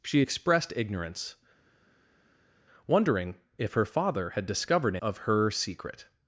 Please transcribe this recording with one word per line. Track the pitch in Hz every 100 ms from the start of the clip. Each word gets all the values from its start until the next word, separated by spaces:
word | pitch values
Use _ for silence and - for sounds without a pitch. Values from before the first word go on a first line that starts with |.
She | - 147
expressed | 131 - - 170 - 113
ignorance, | 110 98 82 87 - - _ _ _ _ _ _ _ _ _ _ _ _ _ - -
wondering | 180 208 101 90 90 _ -
if | 117
her | -
father | 104 - 190 120 87
had | - 98
discovered | 98 - 170 123 92
of | 107 98
her | - 107 107
secret. | - - 90 - - - _